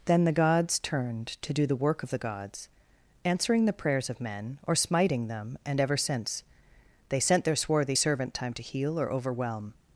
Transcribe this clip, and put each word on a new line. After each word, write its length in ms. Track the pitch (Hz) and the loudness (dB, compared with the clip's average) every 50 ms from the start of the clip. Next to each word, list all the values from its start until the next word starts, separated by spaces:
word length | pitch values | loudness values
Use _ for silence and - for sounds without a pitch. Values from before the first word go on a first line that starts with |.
| _ | _
Then 200 | - 170 175 175 | 4 4 6 6
the 60 | 165 | 4
gods 480 | 151 170 160 160 165 170 170 170 - - | 4 4 4 6 4 4 2 2 -2 -4
turned 480 | - - 165 139 123 123 117 113 113 - - _ | -2 -2 -2 -2 -2 -2 -4 -6 -6 -8 -10 _
to 120 | - - 143 | -8 -4 0
do 140 | 151 147 | 0 2
the 80 | 135 139 | 2 2
work 280 | 123 139 147 156 - - | 2 2 0 0 0 -4
of 60 | - | -6
the 80 | - | -6
gods, 520 | 123 - 113 104 101 98 98 - - - _ _ _ _ _ _ _ _ _ _ _ _ | -4 -4 -6 -6 -6 -10 -10 -12 -14 -16 _ _ _ _ _ _ _ _ _ _ _ _
answering 420 | 180 180 175 - - 233 226 226 | -2 0 0 2 2 4 4 4
the 80 | 214 - | 2 2
prayers 360 | - - 151 139 135 123 - | 0 0 0 0 0 -2 -4
of 100 | 120 - | -6 -6
men 380 | 123 110 101 101 104 120 135 - - | -6 -6 -6 -6 -8 -8 -10 -8 -2
or 80 | - 165 | 0 0
smiting 520 | - - - 170 165 190 185 143 120 117 | 0 2 2 2 2 4 2 2 0 -2
them, 300 | 110 113 110 104 113 135 - _ | -4 -6 -8 -8 -10 -12 -10 _
and 160 | 147 139 139 | -2 0 2
ever 160 | 139 135 143 | 2 2 2
since 460 | 135 - - 147 120 104 - - - - _ - _ _ _ - - _ _ _ _ _ _ | 0 0 -2 -2 -2 -2 -6 -8 -10 -12 _ -20 _ _ _ -20 -20 _ _ _ _ _ _
They 100 | 139 135 | -2 -2
sent 260 | - - 180 180 - | 2 4 4 4 4
Their 100 | 165 156 | 2 0
swarthy 400 | - - - 156 151 143 135 | 0 0 2 2 2 2 2
servant 420 | 135 - - 151 147 131 131 123 - | 0 2 2 2 0 0 -2 -6 -6
Time 180 | - 127 123 117 | -8 -8 -6 -8
to 80 | - | -8
heal 360 | 120 - - 135 135 147 160 165 | -10 -8 -4 -2 -2 -2 0 -2
or 120 | 139 - | -2 0
overwhelm. 640 | 127 135 123 135 123 117 127 117 113 107 104 104 - _ _ _ _ | -2 -2 -2 -4 -4 -2 -2 -4 -4 -6 -8 -10 -14 _ _ _ _